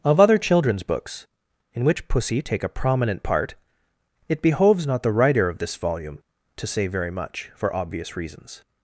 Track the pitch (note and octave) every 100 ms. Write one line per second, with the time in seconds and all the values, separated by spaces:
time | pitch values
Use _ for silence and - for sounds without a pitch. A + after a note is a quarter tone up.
0 | C#3+ D#3 G#3 A3 - F3 C3+ G2 F2 D2+
1 | - - - _ _ _ _ A#2+ C3 -
2 | - B2+ - A#2 - G#2 F#2 - C3 C3
3 | A#2 G2 - E2 - - _ _ _ _
4 | _ _ _ D#3+ E3 D3 G3 G3 D3 B2+
5 | A#2 G#2+ C3+ C3 F2+ E2 E2+ - F2 E2
6 | D2+ C#2+ _ _ _ - - - F#2+ F#2+
7 | F2 F2+ E2 - - _ G#2 F#2 E2+ E2+
8 | E2 - D#2+ D#2+ - - _ _